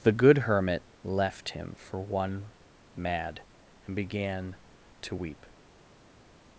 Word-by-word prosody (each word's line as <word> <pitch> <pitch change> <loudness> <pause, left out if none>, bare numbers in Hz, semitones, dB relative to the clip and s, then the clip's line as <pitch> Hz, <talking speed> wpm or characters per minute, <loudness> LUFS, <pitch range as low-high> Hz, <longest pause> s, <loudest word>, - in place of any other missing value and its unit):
"The 110 - +9
good 130 +7 +10
hermit 95 -4 +3 0.2
left 95 +1 -1
him - - -7
for 95 - -9
one 95 +1 -3 0.4
mad, 90 0 -3 0.5
and 95 - -7
began 95 -2 -3 0.5
to - - -6
weep. 90 -5 -7
95 Hz, 110 wpm, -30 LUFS, 95-100 Hz, 0.5 s, good